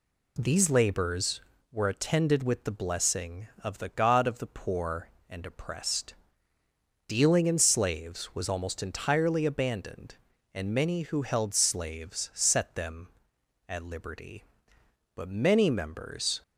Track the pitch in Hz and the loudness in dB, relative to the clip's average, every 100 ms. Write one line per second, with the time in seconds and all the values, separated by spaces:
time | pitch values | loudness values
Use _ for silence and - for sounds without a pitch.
0 | _ _ _ - 120 175 185 127 110 98 | _ _ _ -4 2 4 6 6 4 2
1 | 87 90 - - _ _ _ 110 101 95 | -2 0 -4 -6 _ _ _ -2 -2 -2
2 | - 160 160 143 127 120 - 101 90 87 | 0 2 4 2 2 0 -2 -4 -2 0
3 | - 95 85 87 107 - 110 98 92 - | 0 0 -6 -10 -14 -8 -8 -6 -8 2
4 | 113 123 127 120 120 - - 90 85 82 | 4 6 4 -2 -10 -8 -4 -2 -2 -4
5 | - _ _ 87 82 - - 82 - - | -8 _ _ -12 -12 -12 -12 -8 -4 -4
6 | - - _ _ _ _ _ _ _ _ | -6 -20 _ _ _ _ _ _ _ _
7 | - 110 151 175 170 165 - - 95 80 | -6 4 6 6 4 4 4 4 2 -2
8 | 82 90 - 98 92 92 92 - 95 - | -8 -12 -10 -6 -4 -4 -4 -6 -8 -4
9 | - 147 165 165 151 143 131 110 - - | 0 2 2 0 -2 0 -2 -4 -8 -16
10 | - - _ _ _ 95 98 117 160 175 | -18 -20 _ _ _ -6 -2 0 0 -2
11 | 151 151 131 120 107 - - 90 80 80 | -2 -4 0 0 0 2 2 0 -6 -8
12 | 80 - - - - 131 - - 82 82 | -10 -8 -8 0 2 2 0 -6 -8 -10
13 | 85 _ _ _ _ _ - 87 85 82 | -16 _ _ _ _ _ -10 -8 -8 -10
14 | 78 78 92 101 _ _ _ _ _ _ | -10 -12 -14 -18 _ _ _ _ _ _
15 | _ - 92 98 147 214 196 107 76 80 | _ -12 -8 0 4 4 4 2 -4 -10
16 | - - - - _ | -12 -4 -4 -4 _